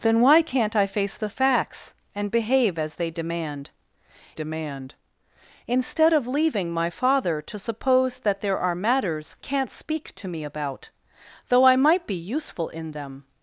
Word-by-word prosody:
Then 225 0 +3
why 295 +6 +8
can't 245 -8 -1
I 200 -2 +4
face 200 0 -2
the 215 -2 -3
facts, 265 +4 0 0.2
and 205 0 -3
behave 235 -4 +2
as 155 -1 -3
they 170 -1 -3
demand 160 -3 -5 0.6
demand, 150 -4 -6 0.7
instead 255 +6 +3
of 290 -6 +2
leaving 255 - 0
my 170 0 0
father 250 - +1
to 210 - -9
suppose 255 +4 +1
that 205 -5 -1
there 195 -2 0
are 180 -1 0
matters 185 -6 -1
can't 270 -3 -2
speak 310 0 -6
to 190 - -8
me 165 -3 -5
about, 145 -2 -6 0.6
though 250 +1 +6
I 260 0 +8
might 315 +7 +4
be 200 - -3
useful 180 - -5
in 160 -1 -8
them?" 140 -2 -10
205 Hz, 160 wpm, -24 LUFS, 165-255 Hz, 0.7 s, why